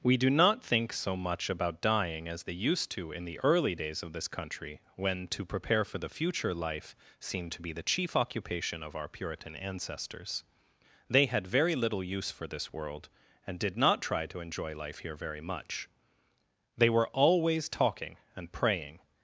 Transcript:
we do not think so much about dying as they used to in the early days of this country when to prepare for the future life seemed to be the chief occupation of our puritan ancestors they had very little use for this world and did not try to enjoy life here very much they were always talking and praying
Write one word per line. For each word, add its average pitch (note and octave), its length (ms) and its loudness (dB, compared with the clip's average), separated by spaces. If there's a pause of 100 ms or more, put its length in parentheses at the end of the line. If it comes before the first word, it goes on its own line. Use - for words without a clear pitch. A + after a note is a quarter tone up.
we B2+ 140 6
do C3 140 6
not E3+ 320 6
think A#2 300 2
so - 220 0
much F2+ 320 0
about F2 340 0
dying F2 460 2
as E2+ 160 -6
they F#2 260 -2
used F3 220 0
to D#2+ 200 -6
in E2+ 140 -6
the E2+ 160 -8
early C#3+ 340 4
days D#2 280 -4
of E2 120 -10
this E2 140 -6
country D2+ 520 -8 (160)
when F#2 320 -2
to - 160 -4
prepare G#2+ 400 2
for - 140 -4
the E2 100 -2
future D3 460 -2
life D#2+ 420 -4 (240)
seemed F2 340 -4
to - 80 -12
be E2 120 -6
the - 80 -6
chief - 340 -2
occupation F2+ 680 -2
of D#2 140 -8
our D2+ 140 -4
puritan D#2+ 460 -8
ancestors - 880 -8 (680)
they C3+ 160 6
had A2+ 200 0
very D3 300 2
little A2 280 0
use F#2+ 280 -4
for - 160 -10
this D2 240 -8
world D2+ 380 -8 (360)
and F#2 140 -6
did G2 160 -2
not C#3+ 260 4
try D#2+ 260 0
to F2 120 -8
enjoy E2 340 -4
life D2+ 260 -8
here D#2+ 160 -8
very D#2 260 -6
much - 480 -6 (880)
they A#2 100 8
were A2+ 220 4
always D#3+ 580 4
talking F2+ 480 0 (200)
and F2 160 -8
praying E2 480 0 (240)